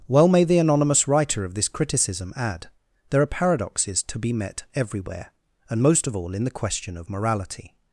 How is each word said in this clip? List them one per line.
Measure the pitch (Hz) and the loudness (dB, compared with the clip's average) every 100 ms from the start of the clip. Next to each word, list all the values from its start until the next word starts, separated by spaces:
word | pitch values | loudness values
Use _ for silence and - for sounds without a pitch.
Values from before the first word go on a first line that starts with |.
| - | 4
Well | 135 175 | 6 6
may | 180 | 6
the | 170 175 | 6 4
anonymous | 160 147 147 139 - | 4 4 4 2 2
writer | 147 151 113 | 2 0 -4
of | 92 | -4
this | 95 - | -4 -6
criticism | - 151 135 - 92 92 | -2 -2 0 -2 -4 -8
add: | 139 117 85 - _ _ _ _ | -6 -6 -6 -14 _ _ _ _
"There | 139 | 0
are | 147 - | 0 0
paradoxes | 180 156 95 - - 92 | 0 0 -2 -4 -2 -4
to | - 117 | -6 -4
be | 113 | -2
met | 120 98 - - | -2 -4 -8 -8
everywhere, | 143 120 104 92 90 - _ _ _ _ | -6 -4 -6 -8 -10 -14 _ _ _ _
and | 113 | 2
most | 139 165 - | 4 2 0
of | |
all | 101 87 | -6 -6
in | 98 | -4
the | 127 - | -4 -4
question | 107 - - 85 | -6 -4 -8 -12
of | 85 | -10
morality." | 98 110 107 90 - - _ _ | -4 -2 -2 -6 -14 -18 _ _